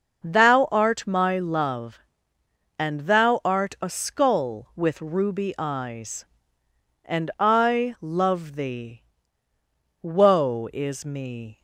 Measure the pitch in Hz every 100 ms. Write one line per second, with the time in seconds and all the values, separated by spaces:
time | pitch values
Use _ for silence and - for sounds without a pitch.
0 | _ _ 170 196 233 254 269 214 220 226
1 | - 185 185 185 175 160 143 123 117 -
2 | _ _ _ _ _ _ _ - 156 147
3 | 151 214 233 240 185 190 196 - 185 -
4 | - - 269 196 127 110 - - 170 -
5 | 156 180 202 190 196 - 156 135 127 117
6 | 110 - - _ _ _ _ _ _ _
7 | - 165 160 - 214 226 233 240 247 233
8 | 160 170 190 180 160 143 135 123 117 117
9 | _ _ _ _ _ _ _ _ _ _
10 | 170 170 202 185 135 117 113 - 143 135
11 | 151 139 131 120 113 110